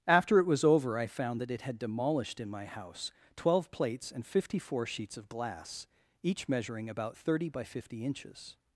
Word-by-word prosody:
After 175 +4 +9
it 180 - +4
was 145 -4 +4
over 150 -7 +7
I 115 - +1
found 120 -1 -3
that 125 0 -4
it 120 - -4
had 130 -2 -6
demolished 125 +6 -1
in 115 -3 -6
my 100 -1 -8
house - - -8 0.2
twelve 175 +1 +3
plates 125 -6 -3
and 120 -2 -8
fifty 195 - +1
four 130 -9 -3
sheets 110 -2 -6
of 110 -4 -13
glass, 115 0 -7 0.4
each 180 -2 -1
measuring 115 -3 -2
about 110 0 -5
thirty 165 +1 0
by 130 -5 -5
fifty 115 0 -9
inches. 140 +1 -7
125 Hz, 190 wpm, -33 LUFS, 115-155 Hz, 0.4 s, After